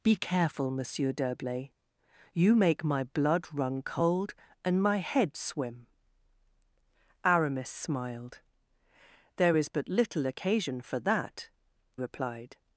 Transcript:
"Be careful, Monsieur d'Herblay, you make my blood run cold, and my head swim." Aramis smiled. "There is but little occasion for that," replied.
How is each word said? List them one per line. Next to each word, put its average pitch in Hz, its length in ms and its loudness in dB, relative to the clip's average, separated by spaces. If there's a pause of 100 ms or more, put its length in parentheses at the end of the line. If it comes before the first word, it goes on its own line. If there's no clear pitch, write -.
"Be 220 120 6
careful, 160 560 0
Monsieur 131 420 -2
d'Herblay, 127 580 -4 (640)
you 185 220 6
make 180 280 4
my 143 200 0
blood 151 500 0
run 135 280 -2
cold, 180 520 -2 (320)
and 185 160 2
my 208 160 2
head 185 400 -2
swim." 120 500 -8 (1400)
Aramis 151 460 2
smiled. 123 720 -6 (960)
"There 175 200 6
is 151 120 2
but - 200 -4
little 180 380 0
occasion 139 560 -2
for 127 180 -6
that," 165 500 -2 (460)
replied. 123 600 -8 (180)